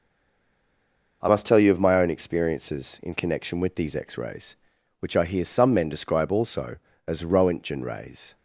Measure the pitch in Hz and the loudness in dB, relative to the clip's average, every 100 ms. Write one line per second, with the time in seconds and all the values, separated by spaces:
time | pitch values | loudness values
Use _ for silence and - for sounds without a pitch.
0 | _ _ _ _ _ _ _ _ _ _ | _ _ _ _ _ _ _ _ _ _
1 | _ _ 92 104 - 110 104 90 95 92 | _ _ 2 2 6 6 6 6 4 4
2 | 87 76 - 85 82 80 - 73 67 - | 2 0 -4 -2 0 -2 -6 -8 -6 -8
3 | - 85 87 78 - 87 90 - 80 67 | -8 -6 -4 -4 -4 -4 -4 -2 -4 -4
4 | - - 58 - - - _ _ _ _ | -8 -10 -10 -10 -14 -14 _ _ _ _
5 | 95 - 85 95 85 - 127 107 80 78 | -2 0 0 -2 0 2 4 4 0 -6
6 | - 80 76 101 113 - 60 - _ _ | -2 0 0 -2 -2 -4 -8 -14 _ _
7 | - 80 82 95 92 85 - 71 62 53 | -8 -6 2 4 4 0 -6 -6 -6 -10
8 | 60 65 - - | -14 -18 -18 -18